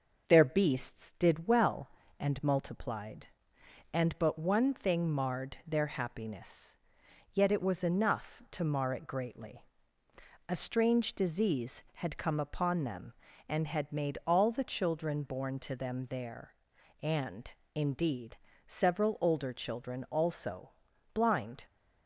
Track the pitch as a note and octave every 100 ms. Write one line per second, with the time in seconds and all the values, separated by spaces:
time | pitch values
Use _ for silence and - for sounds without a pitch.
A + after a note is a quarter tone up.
0 | _ _ _ E3 C#3 F#3+ F#3 C3 - -
1 | - - F3 D#3+ F3 A#3+ F3 - - -
2 | _ _ C#3+ C#3 D3 C#3 - C3 - A2
3 | G#2+ B2 - _ _ _ - - - E3+
4 | E3 - D#3+ - E3 G#3 C4 C4 G3 E3+
5 | E3+ C#3+ C3 B2+ C3+ - - D3+ D3 -
6 | A#2+ - A2 F#2+ - - - _ _ _
7 | - - _ - G3 G3+ F#3+ F3+ F3 F3+
8 | A3 A#2+ - - - - D#3+ C#3+ C3 C3
9 | - C3+ B2 - - A#2+ - _ _ _
10 | _ - - - - F3 - A3+ A3+ A#3
11 | A3 - F#3 D#3+ A3 C3+ A#2+ - - -
12 | E3+ - F3 D3+ C#3+ - F3 F3 C3+ F#2
13 | A#2 - - - - D#3 D#3 D#3 C#3+ D3
14 | C#3+ C#3 - F3 A3 A#3 B3+ - F3 D#3+
15 | D#3 D3 C#3+ C3 C3+ C3 - C3 C3 B2+
16 | B2+ C3 A#2+ A#2+ - _ _ _ _ _
17 | D3+ D#3+ C3 F#2+ - - _ D3+ D3 C3+
18 | E3 B2+ A2+ - - - - - F#3 F3
19 | G#3+ - F3 D#3 C3+ B2 - A#2 B2 B2+
20 | - D3+ E3+ - - F#2 - _ _ _
21 | _ A3 A#3 E3+ G#2+ A#2+ - _ _ _